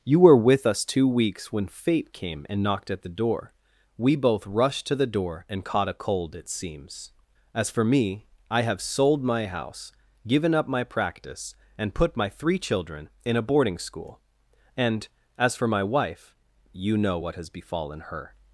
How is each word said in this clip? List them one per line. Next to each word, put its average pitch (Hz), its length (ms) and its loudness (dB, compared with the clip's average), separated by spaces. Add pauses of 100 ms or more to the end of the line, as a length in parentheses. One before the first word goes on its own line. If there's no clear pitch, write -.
You 143 160 4
were 170 180 12
with 123 280 6
us 107 180 0
two 135 240 2
weeks 120 460 0
when 101 140 -2
fate - 440 -2
came 80 380 -10
and 101 140 -2
knocked 101 260 -2
at 95 140 -8
the 92 60 -12
door. 110 440 -4 (440)
We 131 180 2
both 123 320 0
rushed 117 400 0
to 139 80 0
the 139 100 0
door 90 420 -4
and 98 180 -8
caught 98 240 0
a 92 40 -6
cold, 87 400 -4
it 85 160 -16
seems. - 640 -12 (420)
As 110 160 -2
for 113 160 0
me, 110 400 2 (240)
I 117 140 0
have 107 180 -2
sold 139 420 2
my 117 220 -2
house, 87 460 -12 (340)
given 151 300 2
up 151 120 0
my 127 160 -2
practice, - 680 -8 (240)
and 107 160 -6
put 165 240 0
my 104 120 -2
three 165 280 -2
children 82 520 -6 (160)
in 117 100 0
a 117 80 0
boarding 120 340 2
school. - 420 -14 (560)
And 113 320 -2 (300)
as 123 180 2
for 123 120 -2
my 104 160 0
wife, 101 500 -4 (400)
you 101 240 -2
know 98 220 0
what 82 180 -8
has 85 140 -12
befallen 80 500 -8
her. - 360 -14 (180)